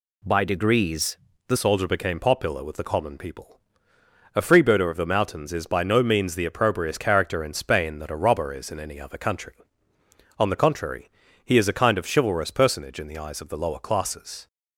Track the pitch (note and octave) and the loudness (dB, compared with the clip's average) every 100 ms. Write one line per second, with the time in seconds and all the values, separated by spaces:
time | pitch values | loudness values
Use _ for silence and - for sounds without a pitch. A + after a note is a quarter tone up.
0 | _ _ F#2 G2+ F#2+ F#2+ G#2+ A#2+ F2+ D#2+ | _ _ 0 2 2 0 2 2 2 -2
1 | - - _ _ - B2+ G#2+ G2+ F#2 F2+ | -6 -8 _ _ -4 0 2 2 0 -2
2 | F#2+ E2 B2 C3 E2 C2+ D2 - - F#2+ | -2 -2 0 0 -2 -6 -8 -8 -2 -4
3 | D2+ D2 F2+ - - _ _ _ _ _ | -4 -12 -12 -14 -20 _ _ _ _ _
4 | _ _ _ - - F3 B2 G2+ F2 E2 | _ _ _ -4 6 6 8 4 2 -2
5 | E2+ G2 G#2 E2 D2+ E2+ D#2+ F2+ F#2 A2+ | 0 0 0 -6 -8 -8 -2 -2 2 2
6 | A#2+ G#2+ F#2+ F2 E2 - A2 F#2 D#2+ - | 2 0 0 -4 -6 0 0 0 -6 -4
7 | - G2+ F2+ E2+ D#2 - - G2 D#2+ D2+ | 2 2 2 -4 -6 -10 0 0 0 -8
8 | D2+ D#2 G#2 A#2 C#2+ C2+ - D#2 D2+ C#2+ | -10 0 2 2 -2 -8 -12 -12 -12 -12
9 | C#2 - - F#2 - _ _ _ _ _ | -14 -6 -4 -4 -10 _ _ _ _ _
10 | _ _ _ - G#2 F#2 B2+ A#2 C#2+ B1+ | _ _ _ -2 0 4 2 2 -8 -8
11 | - _ _ _ - A#2+ G2+ - A#2+ G2 | -14 _ _ _ 4 4 4 4 2 2
12 | - - A#2 E2+ D#2 - C3 - C2+ - | 0 0 2 -2 -4 2 2 2 -8 -12
13 | D2+ D#2 D2+ D2 D#2+ D#2 E2 D2 - G#2 | -10 -10 -10 -12 -10 -4 -4 -4 -2 -2
14 | F2 - - - - _ _ | -2 -8 -14 -18 -18 _ _